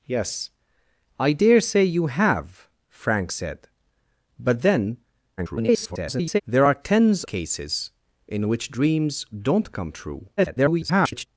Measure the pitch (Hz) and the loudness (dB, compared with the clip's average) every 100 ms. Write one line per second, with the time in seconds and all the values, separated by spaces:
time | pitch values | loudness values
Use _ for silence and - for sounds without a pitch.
0 | - 123 98 - - _ _ _ _ _ | -4 -4 -4 -8 -12 _ _ _ _ _
1 | _ - 135 147 214 233 - 202 190 170 | _ -2 0 4 6 6 4 2 2 2
2 | 160 135 208 95 76 - _ _ _ _ | -2 0 2 0 -4 -20 _ _ _ _
3 | - 107 90 - 82 73 _ _ _ _ | -2 0 -2 -6 -8 -10 _ _ _ _
4 | _ _ _ - 120 120 180 175 101 120 | _ _ _ -6 -2 2 2 2 -2 -6
5 | _ _ _ - 85 - 113 226 - - | _ _ _ -8 -6 -2 2 0 0 -8
6 | 76 160 165 202 - 127 139 139 - 214 | -6 -4 -2 -4 0 4 4 2 0 4
7 | 220 196 - 98 80 - 73 - - _ | 4 2 -2 -6 -6 -6 -6 -8 -10 _
8 | _ _ - 104 104 117 - 117 147 156 | _ _ -8 -4 -2 -2 -4 0 0 2
9 | 151 143 - 107 110 196 - - 82 - | -2 -4 -12 -6 0 0 0 -6 -8 -8
10 | 76 71 95 - 190 - 143 170 - 196 | -10 -12 -8 -2 -2 2 2 2 0 2
11 | 165 - - | 2 -2 -12